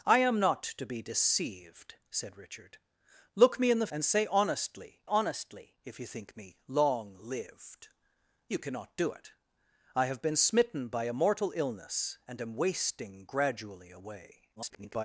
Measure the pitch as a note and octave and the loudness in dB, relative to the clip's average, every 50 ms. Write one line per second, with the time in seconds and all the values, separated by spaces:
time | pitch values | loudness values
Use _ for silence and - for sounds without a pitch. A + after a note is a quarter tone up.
0 | - - A3 B3+ B3+ B3+ A#3 G#3 G3 F3+ C#3 - - - - - C3+ G#2 B2 A2+ | 6 6 6 6 6 4 4 6 4 4 4 2 -4 -10 -8 -8 -8 -6 -6 -8
1 | A2 - A2 - - - - - F3+ B2+ G2 F2+ F2+ E2+ - - - - - _ | -6 -4 0 2 2 2 2 2 0 -4 -6 -10 -16 -18 -20 -20 -20 -20 -20 _
2 | _ _ - - - G2+ F#2+ G2+ F#2+ - - - G2 - - - _ _ _ _ | _ _ -6 -6 -6 -6 -12 -14 -16 -14 -16 -16 -16 -20 -20 -20 _ _ _ _
3 | _ _ - - _ _ _ G3 A3+ B3 B3 - B3+ B3 A#3 A3+ A3+ - - D3+ | _ _ -20 -20 _ _ _ 6 6 6 6 2 2 4 4 2 2 -2 -2 -2
4 | D3+ - - G#3 G#3+ - F3 G3 G#3 F#3 D3 - - - - - - - - _ | -2 2 2 2 2 4 4 2 4 4 0 -2 -4 -8 -8 -12 -14 -14 -16 _
5 | _ - G#3 G#3+ G#3+ F3 C#3 - - _ - G2 D#2+ _ _ _ _ B2+ - - | _ 0 2 2 2 2 -2 -6 -10 _ -14 -16 -16 _ _ _ _ -14 -10 -10
6 | B2 - - A#2 G#2 - - A2 G2+ F#2 - _ _ - C3 C#3+ D3 C#3+ C3 A#2 | -10 -8 -8 -10 -10 -10 -14 -14 -16 -16 -18 _ _ -2 2 2 4 4 2 0
7 | G#2+ G2+ F#2+ F#2+ G#2 A#2 C3 B2 G#2 - - - - - - _ - - _ _ | -4 -10 -14 -16 -8 -6 -6 -6 -6 -8 -14 -18 -20 -20 -18 _ -20 -20 _ _
8 | _ _ _ _ _ _ _ _ _ _ D#3+ - - C#3 B2+ A#2 F#2+ _ _ - | _ _ _ _ _ _ _ _ _ _ -6 -6 -4 -6 -6 -8 -10 _ _ -2
9 | F3 C#3 - - - - _ _ _ _ _ _ _ _ _ _ _ _ _ C3 | 0 0 -2 -6 -16 -20 _ _ _ _ _ _ _ _ _ _ _ _ _ 2
10 | C3 B2+ C3+ A#2+ - D#3 D#3 D3 - - - A3+ A#3+ A#3 - D3 B2+ A2+ A#2 A#2 | 2 2 0 -2 -2 0 2 4 2 4 6 4 4 4 0 -6 -4 -2 -2 -2
11 | A#2 A#2+ A#2+ B2+ D#3+ G3+ G#3 - G#3 F3+ - E3+ D3 C3 A2 F#2 - - - - | -2 -2 2 4 4 4 4 4 0 -2 0 0 0 0 -2 -6 -10 -6 -6 -4
12 | - - - _ _ - B2 A#2 A#2+ A2+ A2 A2+ D#3+ F#3+ E3+ - - - - - | -4 -4 -8 _ _ -14 -8 -8 -6 -6 -2 0 0 0 0 0 -4 -4 -4 -6
13 | A#2+ G2+ G2 G2 F#2+ - - C#3 C#3+ C#3 B2 G#2 A2+ G#2 G2 F2+ F2+ F2 F2+ F#2+ | -10 -10 -10 -16 -16 -4 0 2 2 2 2 -2 -8 -10 -12 -14 -16 -18 -18 -14
14 | F#2+ G#2 G#2 F2+ - - - _ _ _ _ G#2+ A2 - - - G#2 G#2 - A#3 | -12 -12 -12 -12 -14 -20 -20 _ _ _ _ -12 -12 -12 -12 -14 -16 -6 -4 -4